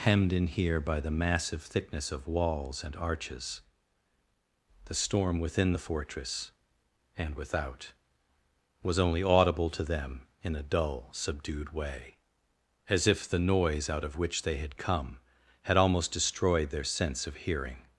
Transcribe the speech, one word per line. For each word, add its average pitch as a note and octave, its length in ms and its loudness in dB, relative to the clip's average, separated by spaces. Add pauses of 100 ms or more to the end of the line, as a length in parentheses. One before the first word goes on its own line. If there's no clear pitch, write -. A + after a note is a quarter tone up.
Hemmed G2 300 4
in F2+ 140 2
here E2 320 0
by D#2 200 -2
the D2+ 120 -2
massive E2+ 500 0
thickness - 500 -6
of D2+ 160 -8
walls D#2+ 560 -2
and D2 120 -10
arches, E2 640 -6 (1200)
the - 100 -8
storm F2+ 440 0
within F2+ 340 2
the D#2+ 60 2
fortress - 760 -8 (680)
and D#2 180 -4
without C#2 560 -6 (920)
was F2+ 160 0
only F2+ 240 4
audible F2+ 460 6
to D#2+ 160 -4
them C#2+ 380 -4 (200)
in E2 140 -4
a D2 80 -6
dull, D2 480 -2
subdued D2 600 -8
way, C#2+ 420 -8 (720)
as F#2+ 200 4
if - 200 2
the F2 180 2
noise E2+ 440 2
out D2+ 160 -4
of D2 120 -8
which E2+ 260 -2
they D#2+ 120 -2
had D2 220 -6
come C#2 400 -2 (460)
had F#2 120 4
almost F#2 380 6
destroyed F2 560 2
their D2+ 160 -6
sense - 420 -2
of C#2+ 80 -10
hearing. C2+ 440 -6 (180)